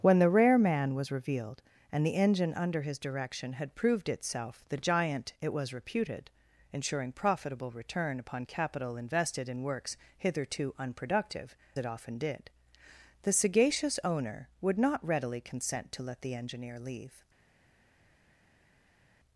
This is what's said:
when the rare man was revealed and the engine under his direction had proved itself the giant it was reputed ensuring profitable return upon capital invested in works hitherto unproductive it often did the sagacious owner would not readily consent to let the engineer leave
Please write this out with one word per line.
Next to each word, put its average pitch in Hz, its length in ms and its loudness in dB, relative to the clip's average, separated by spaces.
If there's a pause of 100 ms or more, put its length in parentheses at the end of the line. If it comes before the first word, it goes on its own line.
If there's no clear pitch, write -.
when 190 160 8
the 175 120 8
rare 233 280 8
man 147 380 4
was 135 160 -4
revealed 127 500 -4 (300)
and 147 120 0
the 160 120 2
engine 180 400 4
under 175 260 -2
his 143 160 -4
direction 131 560 -6
had 135 240 -8
proved 226 320 2
itself 120 640 -6
the 143 80 -4
giant 165 640 0
it 156 100 -2
was 131 220 -4
reputed 127 560 -4 (420)
ensuring 135 400 -4
profitable 135 580 -2
return 131 480 -4
upon 123 280 -6
capital 131 500 -4
invested 127 540 -2
in 127 120 -4
works 135 360 -4 (200)
hitherto 151 600 -2
unproductive 131 760 -4 (220)
it 123 100 -2
often 117 300 -8
did 147 320 -4 (760)
the 202 100 2
sagacious 233 720 4
owner 127 440 -2 (120)
would 190 180 2
not 277 260 2
readily 127 360 0
consent - 520 -6
to - 120 -8
let 127 160 -8
the 131 140 -6
engineer 120 440 -10
leave 120 460 -12 (2000)